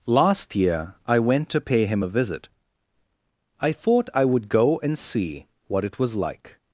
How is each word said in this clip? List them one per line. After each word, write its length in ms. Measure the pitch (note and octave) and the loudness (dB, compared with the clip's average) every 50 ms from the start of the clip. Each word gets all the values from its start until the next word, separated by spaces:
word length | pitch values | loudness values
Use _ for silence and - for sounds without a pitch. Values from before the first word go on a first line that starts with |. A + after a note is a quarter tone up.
| _ | _
“Last 500 | - A#2 C3 D#3+ F#3+ G3+ - - _ - | 2 2 4 4 4 2 -2 -4 _ -2
year 400 | G#2 F#2 F2+ E2 D#2+ D#2+ F2+ - _ _ | 0 0 2 0 -2 -6 -10 -14 _ _
I 140 | - A#2+ A#2+ | 0 2 2
went 300 | A2+ A#2 B2+ C#3+ D#3+ - | 4 2 0 0 -2 -2
to 120 | - D3+ | -4 -4
pay 240 | - - C3 A2+ A2 | -2 0 0 0 0
him 160 | G2+ G#2+ G2+ | 0 0 -2
a 80 | G2+ | -2
visit. 400 | F2+ F#2+ A#2+ C3 G#2 E2 - - - _ _ _ _ _ _ _ _ _ _ _ _ _ _ _ _ _ _ _ _ _ _ | -2 -2 -2 -2 -2 -6 -10 -12 -20 _ _ _ _ _ _ _ _ _ _ _ _ _ _ _ _ _ _ _ _ _ _
I 120 | - D3+ | -4 -4
thought 380 | D#3 _ - A3+ A#3+ A#3+ A#3+ - - | -4 _ 0 2 2 2 0 0 0
I 100 | C3+ C3+ | 0 2
would 240 | C3 B2+ B2 G#2+ | 2 2 0 0
go 320 | G#2 - A2 A#2 C3+ E3 - - | 0 2 2 4 4 2 0 -2
and 140 | C#3+ D#3 | -4 -4
see 500 | D3+ - - - A#2 F#2 D#2+ D2 C#2+ - _ _ _ _ | -4 -6 -4 -2 -2 -2 -4 -6 -12 -16 _ _ _ _
what 160 | _ G2+ F#2+ G2 | _ -2 -2 -2
it 160 | G2+ - - | -4 -4 -4
was 160 | C3 A#2+ A2 | -4 -2 -2
like. 440 | G#2 F2+ D2+ C2+ _ - - - _ _ _ | -4 -4 -4 -6 _ -18 -20 -20 _ _ _